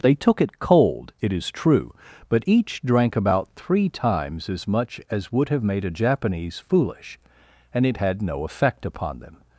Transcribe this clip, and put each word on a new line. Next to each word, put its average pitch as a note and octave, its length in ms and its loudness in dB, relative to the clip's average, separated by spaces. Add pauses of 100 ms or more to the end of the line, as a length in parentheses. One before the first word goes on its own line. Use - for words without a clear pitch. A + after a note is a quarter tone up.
They C#3 140 4
took - 260 2
it - 180 -2
cold, F2 600 4
it G#2+ 100 -2
is F2+ 200 -4
true, G2+ 420 0 (340)
but A#2 180 0
each A3 380 2
drank A#2+ 340 2
about F#2+ 380 0
three G3 340 0
times E2 600 -4
as F#2 180 -6
much A2 340 -4 (100)
as G2+ 220 -6
would C3+ 160 0
have C#3+ 140 0
made G2 220 -2
a F2+ 60 -2
Japanese F#2 760 -2
foolish, - 500 -2 (540)
and B2+ 140 2
it B2 120 -2
had G2 240 0
no D2+ 240 -4
effect - 400 -2
upon D2 360 -8
them. - 160 -18 (220)